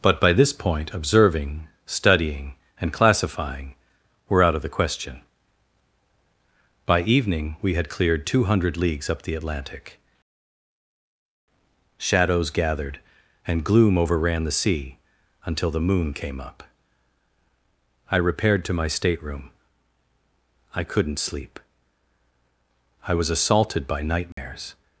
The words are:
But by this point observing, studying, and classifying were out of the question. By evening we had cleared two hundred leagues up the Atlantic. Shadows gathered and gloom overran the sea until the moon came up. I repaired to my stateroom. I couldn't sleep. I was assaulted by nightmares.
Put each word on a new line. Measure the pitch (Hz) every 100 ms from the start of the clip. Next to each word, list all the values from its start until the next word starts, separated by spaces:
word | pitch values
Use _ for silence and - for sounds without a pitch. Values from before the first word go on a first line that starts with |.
But | 98 87
by | 90
this | 90 139
point | - 95 78 78
observing, | - 76 110 104 78 71 76 78 _
studying, | - - 104 92 78 71 69 - _ _
and | 87
classifying | - 110 104 85 - 73 67 67 - _ _ _ _ _
were | 92
out | 87
of | 78
the | 80
question. | - 82 - - 65 _ _ _ _ _ _ _ _ _ _ _ _ _ _ _ _ -
By | 87
evening | 95 131 107 82 78 78
we | 98
had | 85 85
cleared | - 87 80
two | - 135
hundred | 101 104 87 82
leagues | 87 76 -
up | 82
the | -
Atlantic. | 80 78 73 67 - - - _ _ _ _ _ _ _ _ _ _ _ _ _ _ _ _ _ _ _ _
Shadows | - 95 87 87 80
gathered | - 80 76 71 71 _ _ _ _
and | - 82
gloom | 80 110 110 90
overran | 82 82 85 82
the | 80
sea | - 107 78 69 - _ _ _ _
until | - 80 87
the | 78
moon | 87 95 80
came | 71 73 67
up. | 65 _ - _ _ _ _ _ _ _ _ _ _ _ _ _ _
I | 92
repaired | 87 82 107 101
to | 80
my | 87 80
stateroom. | - 92 82 76 69 67 _ _ _ _ _ _ _ _ _ _ _ _
I | 90
couldn't | 85 - 76 76
sleep. | - 73 65 - _ _ _ _ _ _ _ _ _ _ _ _ _ _ -
I |
was | 87 80
assaulted | 82 - 107 110 -
by | 69 73
nightmares. | 76 85 87 - 65 - - - _ _